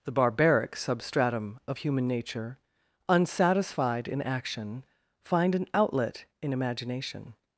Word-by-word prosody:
The 140 - -7
barbaric 135 +5 +4
substratum 120 -3 -1
of 135 -2 -5
human 135 -4 -1
nature, 120 0 -4 0.5
unsatisfied 175 - +3
in 140 +2 -3
action, 125 -2 -5 0.4
find 180 +1 +2
an 185 0 -1
outlet 135 - +1 0.2
in 145 -3 -3
imagination. 125 -1 -5
130 Hz, 110 wpm, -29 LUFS, 120-155 Hz, 0.5 s, barbaric